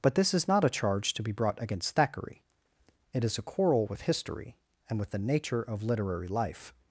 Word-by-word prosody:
But 135 - +4
this 190 +1 +5
is 175 -2 +2
not 200 +2 +5
a - - +6
charge 100 -4 +1
to 110 - -5
be 110 - -3
brought 105 0 -1
against 105 -6 -3
Thackeray. - - +1 0.7
It 130 -2 -1
is 115 0 +1
a 115 - -7
quarrel 160 - +3
with - - -9
history - - -3 0.3
and 110 - -2
with 100 - -5
the 105 - -3
nature 130 +2 0
of 110 -2 -7
literary 100 -6 -1
life. 105 +2 -4
115 Hz, 210 wpm, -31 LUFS, 105-135 Hz, 0.7 s, a